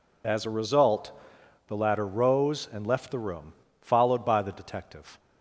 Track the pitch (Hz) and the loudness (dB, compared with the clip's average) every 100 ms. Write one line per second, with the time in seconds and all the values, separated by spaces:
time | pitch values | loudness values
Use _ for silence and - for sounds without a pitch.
0 | _ _ 110 107 110 110 110 143 131 104 | _ _ -4 -2 -2 -6 0 4 4 4
1 | - - - - - _ _ 104 107 104 | -4 -20 -20 -20 -20 _ _ -2 0 0
2 | 101 101 123 135 143 147 - 110 104 127 | -2 0 2 4 0 -4 -10 -10 -4 -4
3 | - 131 107 85 76 - _ _ - 120 | -4 -8 -6 -8 -14 -20 _ _ 0 4
4 | 123 123 113 107 98 - - 98 - 78 | 4 2 2 0 0 -10 -12 -12 -12 -20
5 | - - _ _ | -20 -20 _ _